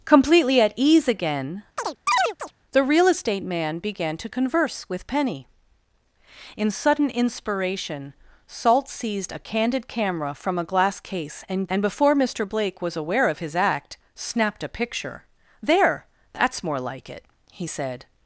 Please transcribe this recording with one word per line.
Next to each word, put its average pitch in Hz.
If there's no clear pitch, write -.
Completely 277
at 214
ease 294
again, 160
the 269
real 320
estate 208
man 170
began 175
to 226
converse 277
with 180
Penny. 240
In 214
sudden 294
inspiration, 190
Salt 247
seized 208
a -
candid 226
camera 175
from 180
a 170
glass 190
case, 160
and 190
and 190
before 285
Mister 247
Blake 208
was 170
aware 185
of 156
his 156
act, 175
snapped -
a 147
picture. -
"There, 285
that's -
more 147
like 127
it," -
he 170
said. 135